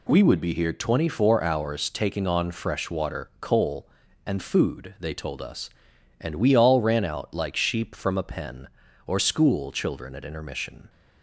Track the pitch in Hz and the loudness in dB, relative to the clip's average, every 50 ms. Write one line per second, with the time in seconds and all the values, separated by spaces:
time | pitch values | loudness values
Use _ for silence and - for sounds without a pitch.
0 | _ - 143 196 208 170 - 78 80 85 80 85 82 82 80 _ - - 117 135 | _ 6 6 6 8 8 6 4 2 -2 -2 0 -2 -2 -2 _ 0 0 2 2
1 | 160 160 - - 107 107 117 - - 85 80 78 76 73 73 76 - - - - | 2 0 0 2 4 4 4 4 2 0 -2 -2 -2 -4 -6 -6 -8 -8 -4 -2
2 | 107 101 - 104 95 92 87 87 85 87 85 - - 92 78 - - - 87 78 | -4 -2 -2 -2 0 0 2 0 0 -2 -6 -4 -4 -4 -4 -4 -6 -6 -4 -4
3 | 78 73 71 67 69 _ _ _ - - 123 113 95 73 71 69 - _ _ _ | -4 -4 -4 -8 -10 _ _ _ -2 0 2 2 2 0 -4 -8 -12 _ _ _
4 | _ _ _ _ _ - 98 95 - - - 196 135 82 - - - 98 101 - | _ _ _ _ _ -4 -4 -4 -4 2 4 4 4 4 0 -6 -14 -16 -14 -8
5 | 87 80 76 - - 80 71 76 67 60 - - - - _ _ _ _ _ _ | -8 -8 -6 -6 -6 -8 -8 -8 -12 -12 -12 -14 -14 -14 _ _ _ _ _ _
6 | _ _ _ _ - 82 78 85 107 135 135 120 117 127 131 127 107 113 113 113 | _ _ _ _ -8 -6 -2 0 2 4 6 6 8 6 6 6 4 2 2 2
7 | 101 82 76 71 - _ - 82 80 76 - - - - - - 113 - - - | 0 -2 -4 -6 -8 _ -6 -4 -4 -4 -4 -4 -4 -2 -2 -4 -4 -6 -10 -4
8 | - 95 92 95 90 - - - 78 64 64 65 69 - _ _ _ _ _ _ | -2 -2 -2 -2 -4 -4 -8 -8 -8 -8 -10 -12 -16 -18 _ _ _ _ _ _
9 | _ - 90 98 - - - - 156 143 101 73 69 69 69 - - 87 71 64 | _ -4 -2 0 0 0 2 4 4 4 4 2 -4 -6 -8 -4 -4 -4 -6 -6
10 | 64 65 65 67 65 69 78 78 78 71 67 - - - - - - - _ _ | -10 -12 -12 -10 -10 -10 -10 -10 -10 -8 -8 -8 -10 -10 -12 -20 -20 -20 _ _
11 | _ _ _ _ | _ _ _ _